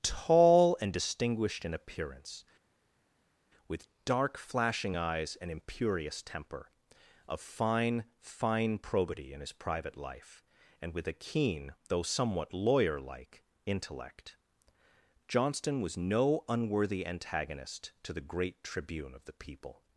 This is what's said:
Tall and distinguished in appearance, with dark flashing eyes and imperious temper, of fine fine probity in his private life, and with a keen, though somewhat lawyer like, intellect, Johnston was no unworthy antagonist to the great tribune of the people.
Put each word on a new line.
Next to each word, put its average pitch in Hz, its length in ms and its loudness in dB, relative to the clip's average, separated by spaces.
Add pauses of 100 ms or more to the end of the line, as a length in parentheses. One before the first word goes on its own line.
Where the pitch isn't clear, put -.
Tall 170 760 8
and 101 100 0
distinguished 110 720 0
in 82 120 -2
appearance, - 680 -8 (1200)
with - 220 -8 (160)
dark 131 320 0
flashing 113 600 -2
eyes 82 420 -2
and 90 140 -8
imperious 82 720 -4
temper, - 480 -12 (580)
of - 140 -6
fine 113 640 0 (140)
fine 110 580 0
probity 82 560 -2
in 71 80 -12
his 67 120 -10
private 82 440 -6
life, 67 460 -12 (400)
and 82 100 -8
with 82 140 -4
a 80 80 -2
keen, 82 580 -2 (160)
though 87 140 2
somewhat 95 500 -2
lawyer 95 480 2
like, 65 420 -14 (220)
intellect, 73 720 -6 (920)
Johnston 139 520 0
was 87 160 -4
no 113 500 2
unworthy 104 600 0
antagonist 76 840 -8 (100)
to - 100 -10
the 80 80 -6
great 87 420 -4
tribune 76 520 -8
of 67 100 -20
the - 80 -16
people. - 500 -16 (140)